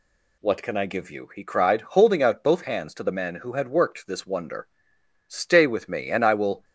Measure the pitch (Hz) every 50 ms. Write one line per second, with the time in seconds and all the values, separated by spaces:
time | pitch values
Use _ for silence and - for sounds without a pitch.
0 | _ _ _ _ _ _ _ _ - 104 95 - - - 104 101 98 92 92 92
1 | 85 - 76 67 64 - - 101 95 - - 107 92 92 107 113 - - - 185
2 | 214 233 202 156 135 117 104 - _ 143 170 180 - - 120 98 80 80 - -
3 | 104 98 92 95 90 87 87 85 - 123 117 139 135 120 131 175 160 - - -
4 | - - - - - 92 95 90 82 71 - 52 - _ _ _ _ _ _ _
5 | _ _ _ _ _ _ - - - _ 175 170 160 135 113 98 - - 90 76
6 | 65 67 87 117 117 110 107 104 104 101 95 - _ _